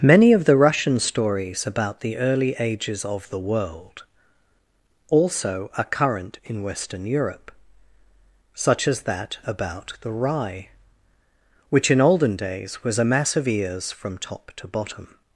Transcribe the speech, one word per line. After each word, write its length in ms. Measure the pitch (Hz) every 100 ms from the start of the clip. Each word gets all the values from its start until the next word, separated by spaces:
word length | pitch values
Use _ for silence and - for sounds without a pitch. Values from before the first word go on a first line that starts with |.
Many 300 | 135 180 233
of 120 | 220
the 120 | 156 135
Russian 420 | 147 - 151 127
stories 680 | - - 107 98 92 92 -
about 340 | 104 104 -
the 160 | 113 113
early 380 | 127 135 131 131
ages 480 | 117 110 - 101
of 240 | 101 101 -
the 100 | 95
world, 600 | 95 110 92 80 87 - - _ _ _ _ _ _ _ _ _ _
also, 580 | 156 175 - 107 92 101 -
are 60 |
current 560 | - - 139 104 92 -
in 200 | - 110
Western 420 | 98 92 - 92
Europe, 460 | 98 143 117 - - - _ - _ _ _ _ _ _ _
such 320 | - - 120 -
as 140 | 131
that 360 | - 92 104 -
about 480 | - 104 92 87 - -
the 100 | 117
rye 580 | 110 131 156 107 92 - _ _ _ _ _ _ _ _ _ _
which 220 | 143 -
in 100 | 131
olden 340 | 139 180 135
days 480 | 95 95 95 98 -
was 140 | 123 104
a 80 |
mass 300 | 117 131 147
of 120 | 160 131
ears 440 | 104 92 92 -
from 260 | - 104 92
top 340 | - 101 -
to 120 | - 98
bottom. 480 | 110 104 - 90 _ _